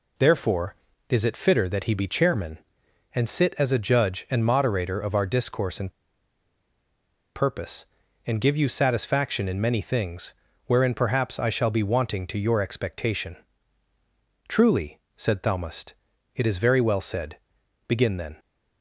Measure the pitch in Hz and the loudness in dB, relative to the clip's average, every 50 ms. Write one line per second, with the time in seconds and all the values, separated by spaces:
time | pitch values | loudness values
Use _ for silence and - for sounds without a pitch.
0 | _ _ _ _ 131 147 165 - - 117 95 85 87 95 - _ _ _ _ _ | _ _ _ _ 4 4 4 4 2 -2 0 0 -2 -6 -8 _ _ _ _ _
1 | _ _ 127 113 101 120 - - - 190 180 123 95 90 92 98 - - 110 98 | _ _ 0 2 2 0 -2 0 2 2 4 4 2 0 -2 -2 -2 -2 -2 -2
2 | 101 92 - - 170 180 160 110 87 80 80 - _ _ _ _ _ _ _ _ | -2 -4 0 0 2 2 2 0 -4 -6 -8 -14 _ _ _ _ _ _ _ _
3 | _ _ - 123 120 113 - - 180 180 - - 147 123 131 120 101 - 123 120 | _ _ -4 -2 -2 0 2 2 0 0 2 -2 0 0 0 -2 2 2 2 4
4 | 110 95 92 - - _ 135 117 113 113 123 139 139 120 101 92 87 90 92 104 | 4 2 -2 -6 -6 _ -2 0 2 2 2 2 2 0 0 0 -2 -2 -4 -4
5 | 104 104 95 104 101 95 123 127 - - - - 101 92 - - 98 92 _ _ | -2 0 0 0 0 0 0 0 -2 -2 -4 -4 -4 -4 -4 -6 -8 -8 _ _
6 | _ _ _ _ _ _ _ _ _ _ _ _ _ _ _ _ _ _ _ _ | _ _ _ _ _ _ _ _ _ _ _ _ _ _ _ _ _ _ _ _
7 | _ _ _ _ _ _ _ - 139 135 - - 90 - - - - _ _ _ | _ _ _ _ _ _ _ 0 0 0 0 -4 -8 -6 -8 -8 -10 _ _ _
8 | _ _ _ _ _ - 113 107 107 139 147 151 147 127 - - 143 131 120 117 | _ _ _ _ _ -4 -2 2 2 2 2 2 0 0 0 2 2 2 2 0
9 | - - 143 139 139 - - - 101 95 92 98 107 120 123 107 - - 131 120 | 0 0 0 0 0 -2 -4 -4 -2 -2 -2 0 0 0 0 -2 -2 -2 -2 -2
10 | 101 87 82 90 - - - _ _ _ _ _ _ - 123 123 131 127 120 - | -2 -4 -6 -10 -10 -12 -12 _ _ _ _ _ _ 0 2 2 2 2 0 0
11 | 127 104 123 135 127 - - - 123 113 - - 127 113 104 117 104 98 113 127 | 0 0 0 -2 -2 -2 -4 -2 -2 -2 0 0 0 0 0 0 0 2 0 0
12 | 127 - - 95 90 - - 101 101 110 117 107 98 - - - - - _ - | 0 -2 -4 -6 -6 -6 -6 -2 0 0 0 0 0 -2 -4 -6 -6 -8 _ -4
13 | - 117 101 - - 92 85 - _ _ _ _ _ _ _ _ _ _ _ _ | -2 -2 -2 -2 -6 -8 -12 -16 _ _ _ _ _ _ _ _ _ _ _ _
14 | _ _ _ _ _ _ _ _ _ - - - 233 233 170 104 78 71 - _ | _ _ _ _ _ _ _ _ _ -2 4 6 6 6 6 2 0 -4 -12 _
15 | _ _ _ - - - 107 92 - 113 98 90 85 80 - - - - - _ | _ _ _ -4 -2 -2 -2 0 0 -2 0 0 -4 -6 -8 -10 -10 -12 -14 _
16 | _ _ _ _ _ _ _ - 120 113 101 87 110 120 131 131 120 110 104 98 | _ _ _ _ _ _ _ -2 -2 -2 0 2 2 2 4 4 2 2 0 0
17 | - - - 92 78 76 - _ _ _ _ _ _ _ _ _ _ - 123 113 | -2 -4 -4 -4 -6 -8 -12 _ _ _ _ _ _ _ _ _ _ -2 2 2
18 | 123 110 98 87 82 78 76 - _ _ _ _ _ _ _ _ | 2 2 2 -2 -6 -8 -12 -16 _ _ _ _ _ _ _ _